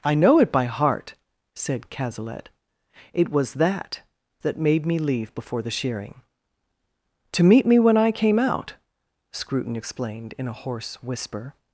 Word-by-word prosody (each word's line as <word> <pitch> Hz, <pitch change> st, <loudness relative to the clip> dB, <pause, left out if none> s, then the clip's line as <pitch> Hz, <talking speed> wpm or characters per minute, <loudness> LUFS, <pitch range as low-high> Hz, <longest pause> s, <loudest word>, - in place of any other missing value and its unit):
"I 145 Hz, +1 st, +2 dB
know 190 Hz, -, +7 dB
it 250 Hz, -, +4 dB
by 130 Hz, -2 st, +2 dB
heart," 135 Hz, +4 st, -1 dB, 0.4 s
said -, -, -5 dB
Cazalet. 115 Hz, -3 st, -8 dB, 0.6 s
"It 175 Hz, -1 st, +1 dB
was 145 Hz, -3 st, -1 dB
that 170 Hz, +6 st, -1 dB, 0.4 s
that -, -, -4 dB
made 155 Hz, 0 st, +1 dB
me 165 Hz, 0 st, 0 dB
leave 130 Hz, -8 st, -3 dB
before 115 Hz, 0 st, -6 dB
the 115 Hz, -, -7 dB
shearing." 115 Hz, 0 st, -5 dB, 1.1 s
"To 175 Hz, -, +2 dB
meet 225 Hz, +8 st, +8 dB
me 240 Hz, 0 st, +7 dB
when 230 Hz, -1 st, +6 dB
I 220 Hz, +1 st, +4 dB
came 220 Hz, -1 st, +2 dB
out!" 260 Hz, +2 st, -1 dB, 0.6 s
Scruton 125 Hz, -3 st, -5 dB
explained 115 Hz, -1 st, -8 dB
in 130 Hz, -1 st, -6 dB
a -, -, -6 dB
hoarse 120 Hz, -1 st, -8 dB
whisper. 125 Hz, 0 st, -8 dB
135 Hz, 155 wpm, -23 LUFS, 120-175 Hz, 1.1 s, meet